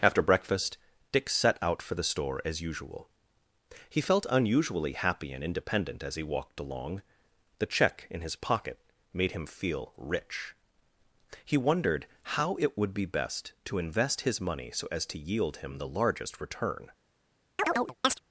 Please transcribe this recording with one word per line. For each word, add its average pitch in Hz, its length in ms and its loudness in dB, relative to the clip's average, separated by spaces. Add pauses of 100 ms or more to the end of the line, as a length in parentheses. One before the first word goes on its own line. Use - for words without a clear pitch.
After 98 200 8
breakfast - 540 4 (340)
Dick - 180 2
set - 320 4
out 85 200 2
for - 140 -4
the 82 80 -2
store 67 400 -2
as 80 180 -4
usual. 76 460 -8 (840)
He 156 120 0
felt - 280 4
unusually 110 640 4
happy 78 400 0
and 67 100 -6
independent 80 600 -2
as 69 120 -6
he 80 80 -4
walked 73 360 -4
along. 69 420 -6 (580)
The 107 60 0
check - 440 2
in 87 120 -8
his 82 140 -6
pocket - 440 -4 (340)
made 90 200 2
him 80 120 -6
feel 73 520 -4
rich. - 580 -4 (880)
He 151 120 2
wondered 131 500 2 (160)
how 170 360 -2
it - 180 0
would 104 160 0
be 101 120 -2
best - 480 -4 (120)
to - 120 -4
invest 90 440 0
his 120 200 -2
money 71 320 -4
so - 180 -4
as - 160 -4
to - 120 -10
yield 85 380 -2
him 69 200 -10
the 69 100 -6
largest 95 540 -2
return. - 460 -6 (1400)